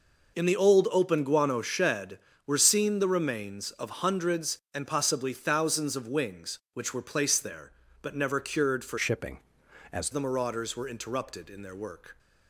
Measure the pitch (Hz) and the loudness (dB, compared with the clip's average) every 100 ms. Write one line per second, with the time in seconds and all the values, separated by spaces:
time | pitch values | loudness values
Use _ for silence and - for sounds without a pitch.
0 | _ _ _ - 175 202 196 196 180 185 | _ _ _ -2 0 6 8 8 8 2
1 | 180 160 135 151 143 123 104 - 175 107 | 4 2 4 4 4 2 -2 0 2 2
2 | 98 98 _ _ - 143 - 208 208 208 | -6 -16 _ _ -2 4 4 4 2 2
3 | 190 185 151 113 101 101 - - 117 - | 2 2 0 -2 -6 -10 -12 -10 -10 -2
4 | 180 190 170 170 156 - _ 143 139 151 | 0 0 0 -2 -4 -8 _ -10 -4 0
5 | 143 135 131 120 - 151 160 156 147 131 | 0 0 -4 -4 0 2 2 0 -2 -4
6 | 113 143 120 87 85 - _ 123 120 123 | -2 -2 -2 -6 -12 -12 _ -8 -6 -6
7 | - 151 143 - 104 82 76 _ _ - | -4 -2 2 0 -2 -12 -16 _ _ -12
8 | 143 143 139 139 135 160 139 131 - 117 | -8 -2 0 -2 -2 0 2 0 -4 -4
9 | - 113 - 69 _ _ _ - - 90 | -2 -2 -4 -12 _ _ _ -20 -10 -6
10 | 85 143 135 127 123 113 113 117 135 117 | -4 -4 -2 -2 -2 -4 -6 -6 -8 -8
11 | 113 131 - 95 85 101 98 92 104 82 | -4 -4 -6 -12 -14 -16 -14 -10 -10 -10
12 | - - _ _ | -20 -20 _ _